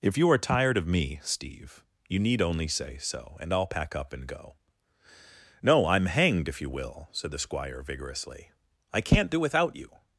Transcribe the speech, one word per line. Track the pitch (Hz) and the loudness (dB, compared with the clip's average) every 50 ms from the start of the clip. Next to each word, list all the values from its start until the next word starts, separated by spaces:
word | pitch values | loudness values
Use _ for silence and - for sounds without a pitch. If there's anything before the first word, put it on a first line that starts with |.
If | - 104 98 | 2 0 2
you | 139 170 170 | 4 6 6
are | 151 123 | 6 4
tired | - - 127 123 131 131 120 | 4 2 2 4 4 2 2
of | 101 80 | 2 0
me | 82 90 87 73 65 64 73 | 2 2 2 2 0 -4 -8
Steve, | - - - - - 64 - - - 67 - - _ _ _ _ _ _ | -4 -6 -4 -4 -6 -12 -12 -14 -18 -20 -20 -20 _ _ _ _ _ _
you | 92 | -2
need | 98 104 117 123 110 | 0 2 2 2 2
only | 92 85 82 80 80 | 2 2 2 0 -2
say | 76 - - - 67 65 | -2 -2 -4 -4 -6 -10
so, | 67 - - - 64 - - - - | -8 -8 -8 -8 -8 -12 -14 -14 -12
and | 78 82 95 | -4 0 0
I'll | 92 82 | 0 0
pack | - - 80 76 - - | -2 -4 -6 -6 -6 -6
up | 73 69 - - | -8 -8 -8 -10
and | 64 65 | -12 -10
go." | 65 - - - - - _ _ _ _ _ _ _ _ _ _ - - - - - - - - - _ _ | -12 -12 -12 -14 -20 -20 _ _ _ _ _ _ _ _ _ _ -20 -20 -20 -20 -20 -20 -20 -20 -20 _ _
"No, | - 123 156 147 92 | 4 4 6 6 6
I'm | 80 92 98 95 | 4 4 4 2
hanged | 90 82 151 175 175 110 85 76 | 2 2 2 4 4 2 2 0
if | 71 - - | -2 -4 -6
you | 73 67 | -8 -6
will," | 64 67 65 65 - - 78 _ | -6 -6 -6 -8 -10 -14 -18 _
said | - - - 76 | -12 -8 -8 -8
the | 71 71 - | -6 -8 -8
Squire | - 78 69 69 67 64 65 | -6 -6 -6 -6 -6 -8 -10
vigorously. | 65 69 69 65 65 67 67 - - - - - - _ _ _ _ _ _ _ _ _ - | -10 -10 -10 -8 -8 -10 -8 -10 -10 -10 -14 -18 -20 _ _ _ _ _ _ _ _ _ -4
"I | 104 | -4
can't | - - - 208 196 - | 4 6 6 6 6 2
do | 156 165 | 0 0
without | 160 143 - 160 175 160 - | 0 2 2 2 2 2 -2
you. | 135 135 - - - _ _ _ | -10 -16 -16 -20 -20 _ _ _